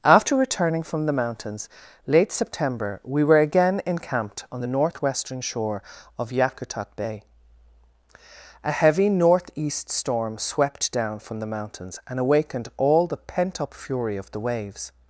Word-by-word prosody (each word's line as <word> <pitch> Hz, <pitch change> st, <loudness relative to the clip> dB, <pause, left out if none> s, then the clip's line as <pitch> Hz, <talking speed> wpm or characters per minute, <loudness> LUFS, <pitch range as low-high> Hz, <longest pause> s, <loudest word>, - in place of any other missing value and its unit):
After 285 Hz, -, +8 dB
returning 175 Hz, -11 st, +2 dB
from 160 Hz, -1 st, -4 dB
the 150 Hz, -, +1 dB
mountains, 115 Hz, -5 st, -4 dB, 0.4 s
late 165 Hz, +9 st, +5 dB
September, 120 Hz, -, -3 dB
we 145 Hz, +4 st, +1 dB
were 155 Hz, +1 st, +8 dB
again 180 Hz, +5 st, +4 dB
encamped 125 Hz, -, -4 dB
on 125 Hz, -1 st, -7 dB
the 120 Hz, -, -4 dB
northwestern 135 Hz, -1 st, -1 dB
shore 110 Hz, -5 st, -3 dB, 0.4 s
of 120 Hz, +1 st, -5 dB
Yakutat 130 Hz, -4 st, -1 dB
bay. 110 Hz, -2 st, -6 dB, 1.4 s
A -, -, -1 dB
heavy 160 Hz, +6 st, +5 dB
northeast 175 Hz, -5 st, +2 dB
storm 115 Hz, -4 st, -1 dB
swept 140 Hz, +5 st, 0 dB
down 110 Hz, -3 st, -2 dB
from 110 Hz, +1 st, -10 dB
the 110 Hz, -, -5 dB
mountains 105 Hz, -4 st, -8 dB
and 130 Hz, 0 st, -5 dB
awakened 135 Hz, -2 st, +1 dB
all 155 Hz, +6 st, +5 dB
the -, -, -5 dB
pent 180 Hz, 0 st, -3 dB
up 145 Hz, -, -5 dB
fury 115 Hz, -6 st, -4 dB
of 95 Hz, -, -11 dB
the 105 Hz, -, -7 dB
waves. 110 Hz, -, -5 dB
130 Hz, 145 wpm, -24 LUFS, 110-155 Hz, 1.4 s, After